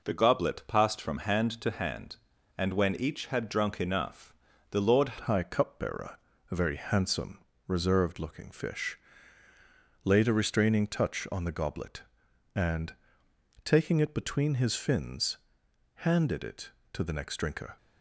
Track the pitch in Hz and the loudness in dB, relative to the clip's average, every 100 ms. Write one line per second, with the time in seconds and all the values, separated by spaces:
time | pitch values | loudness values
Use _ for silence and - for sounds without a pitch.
0 | - 90 113 127 82 - - 110 107 - | -4 4 4 6 2 -2 0 4 4 0
1 | - 76 104 104 113 113 117 - 87 57 | -6 -4 0 0 0 -2 -6 -4 -6 -6
2 | - - _ _ _ - 95 92 98 95 | -12 -18 _ _ _ -4 -2 2 2 2
3 | 131 - - 127 110 110 104 - 90 95 | -4 -4 -4 -4 -2 0 0 -2 -2 -2
4 | 65 - - _ _ _ _ 101 101 127 | -2 -8 -20 _ _ _ _ 0 4 4
5 | 135 - - 101 87 - - _ - 50 | 4 -2 0 0 0 -2 -2 _ -6 -6
6 | - - _ _ _ 87 85 71 - 101 | -10 -16 _ _ _ -2 0 -2 0 0
7 | 92 - 50 - _ _ - 92 90 95 | 2 -2 -6 -14 _ _ -4 0 4 4
8 | 87 - 80 - - - 53 - - - | 2 -2 -10 -10 -18 -10 -8 -6 -8 -8
9 | _ - - - - _ - _ _ _ | _ -20 -20 -20 -20 _ -20 _ _ _
10 | 95 101 113 110 104 - 107 110 104 - | 4 6 6 2 2 2 4 4 0 0
11 | 107 - - 92 85 82 78 - - - | -2 -2 -6 -4 -4 -2 -4 -4 -10 -12
12 | - _ _ _ _ - 87 82 80 - | -20 _ _ _ _ -2 0 0 -6 -10
13 | _ _ _ _ _ - - 151 - 165 | _ _ _ _ _ -16 4 4 4 2
14 | 151 - - - 147 131 123 - - 117 | 2 -2 -4 0 0 2 0 0 0 -2
15 | 62 - - - _ _ _ _ _ - | -2 -6 -6 -6 _ _ _ _ _ -4
16 | 165 170 151 73 60 - - _ _ - | 2 2 2 -2 -6 -12 -18 _ _ -4
17 | 85 73 71 - 80 - - - _ _ | -4 -4 -6 -4 -4 -4 -12 -16 _ _